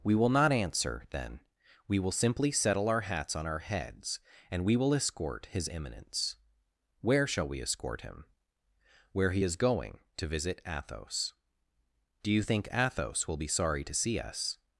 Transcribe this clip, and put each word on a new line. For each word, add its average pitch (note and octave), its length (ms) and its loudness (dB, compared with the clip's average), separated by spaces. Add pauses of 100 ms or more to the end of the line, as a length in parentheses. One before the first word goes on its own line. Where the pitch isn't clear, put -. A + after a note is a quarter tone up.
"We G#2 120 6
will A#2 140 6
not C#3+ 220 6
answer, D#2+ 600 0
then; B1+ 300 -8 (460)
we G2+ 120 2
will F#2 140 0
simply C3+ 380 2
settle G#2 380 2
our A2+ 120 2
hats F2+ 340 -4
on D#2 100 -2
our D#2 140 -2
heads - 600 -6 (300)
and F2+ 160 -2
we A2 100 6
will C3+ 200 4
escort D#2 560 -4
his D#2+ 180 -2
eminence." - 720 -8 (640)
"Where C#3 260 4
shall D#2 220 -2
we C#2 120 -4
escort - 420 -6
him?" - 240 -14 (840)
"Where F#2+ 220 2
he F#2+ 120 2
is F2 140 2
going, F2 440 0 (180)
to D#2+ 100 -4
visit D#2+ 380 -2
Athos. - 680 -6 (880)
Do G#2+ 80 0
you G#2+ 120 6
think G#2 320 0
Athos B2 520 -2
will D#2 120 -2
be D2+ 100 -4
sorry D#2 380 0
to - 80 -10
see - 260 0
us?" - 380 -6 (220)